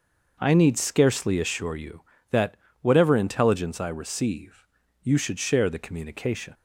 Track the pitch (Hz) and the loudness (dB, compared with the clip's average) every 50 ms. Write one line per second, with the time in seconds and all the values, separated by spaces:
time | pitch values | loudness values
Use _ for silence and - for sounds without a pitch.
0 | _ _ _ _ _ _ _ _ - 135 156 175 170 143 123 - - - - - | _ _ _ _ _ _ _ _ 0 2 4 6 6 4 2 0 -6 -2 2 4
1 | 139 135 - - - 104 95 85 82 - - - 90 85 80 78 78 73 80 - | 4 4 2 0 -2 -2 -2 0 -2 -4 -6 -6 -8 -8 -8 -10 -12 -14 -16 -20
2 | _ _ _ _ _ _ - 117 104 104 _ _ _ _ _ _ - 120 127 160 | _ _ _ _ _ _ 0 0 0 -2 _ _ _ _ _ _ 0 4 4 6
3 | 175 156 143 113 98 101 - - 120 113 104 90 90 85 82 - 92 85 82 78 | 6 6 4 2 2 -2 0 2 2 2 2 2 -2 -8 -8 -8 -8 -8 -8 -10
4 | 76 - - - 127 117 90 73 - - _ _ _ _ _ _ _ _ _ _ | -10 -12 -6 -4 -4 -4 -4 -6 -12 -20 _ _ _ _ _ _ _ _ _ _
5 | _ 123 143 143 - - 95 - - - 147 131 110 92 80 80 - - 87 82 | _ 0 0 0 0 -4 -8 -6 -2 0 0 2 2 0 -2 -6 -12 -10 -10 -10
6 | 80 78 - - - 127 113 - - - - _ | -10 -10 -14 -8 -6 -6 -6 -6 -10 -18 -20 _